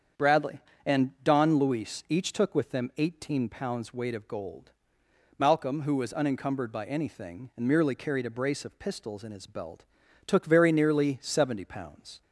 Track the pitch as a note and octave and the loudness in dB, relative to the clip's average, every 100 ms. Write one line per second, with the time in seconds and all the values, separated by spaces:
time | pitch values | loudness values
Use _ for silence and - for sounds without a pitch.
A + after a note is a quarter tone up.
0 | _ - C#3+ D3+ D3 C3 _ _ - C#3 | _ 0 4 4 2 -10 _ _ 0 2
1 | C3 _ - D3 D#3 D3+ C3+ A#2+ G#2 - | 2 _ 2 4 6 4 2 0 -4 -12
2 | _ D#3+ - - G3+ D3+ - C3 B2 - | _ -2 -2 -2 0 0 -2 -4 -4 -2
3 | D3+ - - C#3+ A2+ - C3 A#2+ A2+ B2 | -4 -4 -4 -2 -2 -4 -6 -6 -8 -6
4 | B2 A2+ G#2 A2 F#2+ C2+ _ _ _ _ | -6 -6 -8 -10 -8 -14 _ _ _ _
5 | _ _ _ _ C3+ D#3+ C3+ D3+ D3 C#3 | _ _ _ _ 2 2 0 -4 -2 -2
6 | A#2+ D#3+ D3 C3 C#3 C3+ A#2 A2 G#2 D3 | -2 -2 -2 -2 -4 -4 -6 -8 -6 -6
7 | C#3+ - F#2 F2 B2+ - A#2+ D#3 D3+ B2 | -8 -10 -14 -14 -16 -4 2 2 2 -2
8 | - C3+ A#2+ A#2 C3+ C#3+ A#2 _ G3+ - | -4 -4 -4 -4 -4 -4 -8 _ -10 -8
9 | A2+ G#2 A2 G2+ - G#2 E2 - _ _ | -10 -10 -12 -14 -12 -12 -12 -14 _ _
10 | _ _ - G3 D#3 E3 E3+ D#3 D3+ D3+ | _ _ 0 0 6 6 8 6 4 4
11 | C#3+ C3 - - C3+ A2 F2+ G#2+ D#2+ - | 0 -2 -4 0 0 -2 -10 -14 -16 -18
12 | - - _ | -20 -20 _